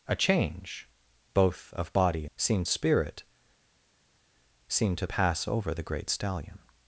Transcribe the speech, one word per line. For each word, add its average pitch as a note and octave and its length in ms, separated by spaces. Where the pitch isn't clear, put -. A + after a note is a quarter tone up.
A B2+ 80
change, F2+ 720
both F#2+ 400
of - 200
body E2+ 320
seemed F#2+ 320
spirit, - 560
seemed G2 320
to F#2 80
pass F2 420
over G2+ 280
the D#2+ 80
great - 260
stallion. F#2+ 520